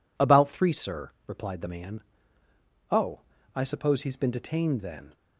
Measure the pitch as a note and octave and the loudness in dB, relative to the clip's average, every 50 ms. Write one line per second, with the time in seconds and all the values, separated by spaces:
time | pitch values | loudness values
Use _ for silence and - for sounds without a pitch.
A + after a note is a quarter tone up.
0 | _ _ _ _ C#3 A#2+ C#3 C#3 C#3+ - - - F#3 F3+ D3+ - - G2+ F2 D2+ | _ _ _ _ 6 8 8 8 8 4 0 0 0 2 2 -2 -4 -6 -6 -8
1 | C#2 - _ _ _ - G2 - - G2+ F#2 F2 F2 F2 F2 F2 F2+ F#2+ G#2+ A2 | -8 -12 _ _ _ -12 -10 -8 -6 -6 -6 -6 -6 -8 -8 -8 -8 -10 -10 -12
2 | - _ _ _ _ _ _ _ _ _ _ _ _ _ _ _ _ _ F#3 E3+ | -12 _ _ _ _ _ _ _ _ _ _ _ _ _ _ _ _ _ 0 0
3 | C#3+ F2 D#2 - _ _ _ _ _ _ _ C3 C3+ - - C3 - D3 C#3+ C3 | 0 0 -8 -12 _ _ _ _ _ _ _ -4 -2 -2 -4 -2 2 0 2 2
4 | - C#3 B2+ - C3+ B2+ A#2+ B2 - - D#3 E3 E3 D#3+ C#3 A2 G2 F2+ D#2 C#2+ | 0 -6 -4 -2 -2 -2 -2 -4 -6 -4 -4 -2 0 0 -2 -2 -4 -8 -10 -12
5 | C#2+ C#2 - _ _ _ _ | -16 -20 -20 _ _ _ _